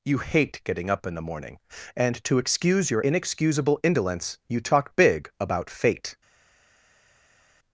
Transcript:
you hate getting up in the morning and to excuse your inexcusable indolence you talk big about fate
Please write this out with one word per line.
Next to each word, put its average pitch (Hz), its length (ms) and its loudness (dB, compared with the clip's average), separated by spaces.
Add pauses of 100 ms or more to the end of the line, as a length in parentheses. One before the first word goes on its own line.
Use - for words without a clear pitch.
you 139 140 0
hate - 460 -2
getting 90 260 -4
up 98 160 -2
in 90 80 -4
the 82 80 -6
morning 80 380 -8 (360)
and 123 280 0
to 131 160 2
excuse 180 500 0
your 110 120 2
inexcusable 147 840 0
indolence 98 560 0 (100)
you 120 120 -2
talk - 360 0
big 90 440 4
about 90 320 -4
fate - 440 0 (1600)